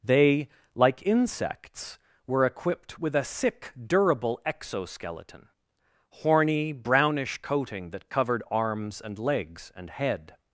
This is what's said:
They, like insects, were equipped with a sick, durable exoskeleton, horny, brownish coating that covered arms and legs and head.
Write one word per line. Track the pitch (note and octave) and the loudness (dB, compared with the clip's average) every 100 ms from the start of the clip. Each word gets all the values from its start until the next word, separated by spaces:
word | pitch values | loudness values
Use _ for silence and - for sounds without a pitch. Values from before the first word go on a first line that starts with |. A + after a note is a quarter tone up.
They, | - C3 D3 C#3+ C#3+ _ _ | 4 6 6 4 -4 _ _
like | - B2+ C3+ | 2 2 4
insects, | F#3+ A3+ B3 - F2 - - - - - _ _ - | 2 2 2 -2 -6 -6 -14 -14 -14 -16 _ _ -2
were | C3 | 2
equipped | B2+ - F3 F3 - - | 2 2 -4 -4 -8 -6
with | D#3+ | -2
a | C#3+ | 0
sick, | C3 - B3+ - - B2+ A2+ | -2 -2 -2 -2 -18 -16 0
durable | F#3 G3 C3 A#2 A#2 | 2 4 2 0 -2
exoskeleton, | D#3 - - G#2+ F2+ - F2 E2 E2 - - _ _ _ _ _ _ | -4 -6 -8 -6 -6 -8 -10 -10 -14 -20 -20 _ _ _ _ _ _
horny, | - D#3 D#3 D#3 D#3 D#3 | -4 2 4 4 0 -2
brownish | C#3 A#2 C3 D3+ D3 C3 - | -6 4 4 4 0 -4 -8
coating | - C#3+ C3 G2+ F2 | -4 -2 -2 -8 -10
that | F#2+ _ | -12 _
covered | C3+ A#2+ A#2 - | -2 0 -2 -2
arms | A2 A2+ G#2+ G#2 G2+ | -2 0 -4 -6 -10
and | A2 G#2 | -12 -6
legs | B2 C#3 D#2+ E2+ - F#2 | -2 -2 -4 -14 -18 -16
and | F2+ | -14
head. | - C#3 F#2+ D#2 - _ | -6 -4 -4 -8 -20 _